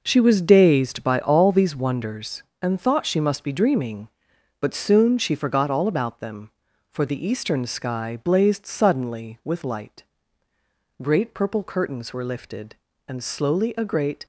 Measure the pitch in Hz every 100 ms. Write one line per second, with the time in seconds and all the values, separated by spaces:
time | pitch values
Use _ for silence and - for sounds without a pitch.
0 | - 254 233 208 165 196 185 139 131 -
1 | 131 127 - 151 190 190 190 139 127 127
2 | 110 107 107 - _ _ 180 185 254 294
3 | - 160 151 139 147 139 240 262 120 104
4 | 110 _ _ _ _ _ 143 - - 208
5 | 233 247 - 147 139 135 143 139 202 165
6 | 120 _ 113 104 107 _ _ _ _ -
7 | 139 139 185 254 - 143 120 - 123 117
8 | 113 120 175 185 202 202 - - 208 139
9 | 123 117 113 113 139 170 135 110 104 -
10 | _ _ _ _ _ _ _ _ _ _
11 | 131 156 226 - 196 214 185 185 185 131
12 | 117 127 123 123 - 107 107 - _ _
13 | - 127 - - 143 170 226 226 214 160
14 | 147 147